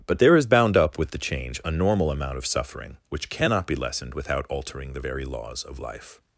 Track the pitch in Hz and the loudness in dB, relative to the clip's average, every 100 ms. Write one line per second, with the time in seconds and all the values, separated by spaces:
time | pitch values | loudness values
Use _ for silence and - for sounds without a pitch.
0 | - - 127 170 127 120 113 95 78 - | -2 6 8 8 6 4 6 6 4 2
1 | 78 - - 71 64 65 82 80 95 104 | -4 -4 -6 -6 -6 -6 -4 0 2 2
2 | 78 71 67 65 - - - - 58 - | 0 0 -4 -6 -4 -4 -4 -10 -14 -18
3 | _ 76 - - 113 104 92 71 64 - | _ -8 -8 -2 0 0 0 -4 -2 -6
4 | 62 67 65 69 69 69 65 69 67 65 | -8 -8 -4 -4 -2 -6 -6 -10 -10 -8
5 | 64 67 67 62 55 60 - - 60 - | -6 -6 -6 -8 -10 -12 -12 -10 -10 -12
6 | - - _ | -18 -20 _